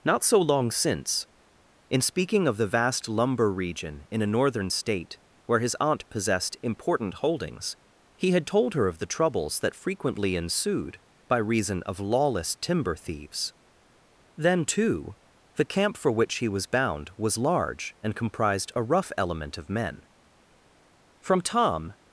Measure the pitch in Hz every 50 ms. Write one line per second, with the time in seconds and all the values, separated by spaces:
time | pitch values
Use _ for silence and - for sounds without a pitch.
0 | _ 151 190 - - - 233 202 175 147 143 139 123 117 - - - 156 107 73
1 | - - - - - _ _ _ _ _ _ _ _ _ _ _ _ _ 131 131
2 | 127 - _ 185 185 175 220 202 180 139 107 104 113 95 104 117 117 123 123 -
3 | - - 110 107 120 131 131 117 117 104 95 92 92 87 82 - - 78 76 73
4 | 71 _ 104 110 107 104 107 117 135 139 113 113 95 92 - - - 117 107 92
5 | 80 - - _ _ _ _ _ _ - 120 110 120 120 - - 139 151 151 104
6 | - _ - 110 92 107 95 90 - - - - - 120 107 - - - 175 -
7 | 117 92 87 - - 151 170 147 - 76 - - - - - _ _ _ _ _
8 | _ _ _ _ - 185 180 180 - - 190 208 247 247 202 147 104 92 82 78
9 | - - - - 160 160 120 98 76 76 - - - 101 - - - 185 196 -
10 | - 139 104 104 101 98 90 85 82 85 - - - 208 196 135 78 69 - -
11 | _ _ _ _ _ _ 127 120 107 107 117 113 101 98 101 87 - - 95 98
12 | 101 101 113 127 147 147 117 90 82 - - _ - - 180 175 127 92 80 -
13 | - - 82 73 73 - - - - - _ _ _ _ _ _ _ _ _ _
14 | _ _ _ _ _ _ _ - 151 170 185 180 147 - - 202 220 220 131 80
15 | - - 98 _ _ _ _ _ _ _ _ - 151 - - 190 202 208 - -
16 | - 147 113 110 113 - - - 123 110 98 98 90 - - 127 135 113 80 73
17 | 73 - - - 104 110 101 110 123 151 180 147 87 69 62 - - - - _
18 | - 110 101 - 120 107 - - 113 104 98 95 - - - 120 117 113 156 190
19 | 180 - - - 95 87 85 80 76 73 - - 76 - 98 113 113 82 - -
20 | - _ _ _ _ _ _ _ _ _ _ _ _ _ _ _ _ _ _ _
21 | _ _ _ _ - - 185 185 175 - - 233 233 165 90 80 80 85 - _
22 | _ _